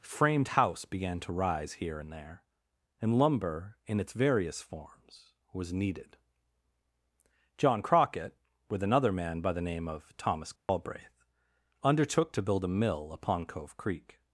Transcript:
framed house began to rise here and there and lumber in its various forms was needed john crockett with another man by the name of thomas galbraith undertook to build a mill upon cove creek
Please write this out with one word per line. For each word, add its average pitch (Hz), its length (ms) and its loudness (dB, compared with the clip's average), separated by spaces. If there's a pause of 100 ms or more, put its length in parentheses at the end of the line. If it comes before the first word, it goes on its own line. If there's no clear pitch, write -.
framed 151 480 2
house 104 380 2
began 92 340 -4
to - 120 -8
rise 87 420 0
here 80 260 -6
and 76 160 -10
there 80 300 -14 (580)
and 113 160 2
lumber 104 600 0 (100)
in 104 120 0
its 92 140 -4
various 110 480 0
forms - 720 -18 (200)
was 87 200 -6
needed 95 440 -4 (1400)
john 120 240 4
crockett 117 580 2 (320)
with 98 140 -2
another 113 300 4
man 85 280 -2
by 90 120 0
the 85 80 -2
name 85 260 -4
of 78 300 -10
thomas 78 340 -4
galbraith - 760 -6 (580)
undertook 151 500 2
to 104 100 -2
build 95 220 0
a 90 40 -2
mill 87 440 0
upon 85 340 -2
cove 76 300 -12
creek - 420 -6 (160)